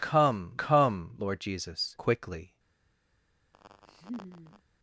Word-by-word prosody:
Come 135 - +3
come, 130 - +3
Lord 100 -2 -4
Jesus, 95 -4 -5
quickly." 85 +2 -4
100 Hz, 60 wpm, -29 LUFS, 90-140 Hz, -, Come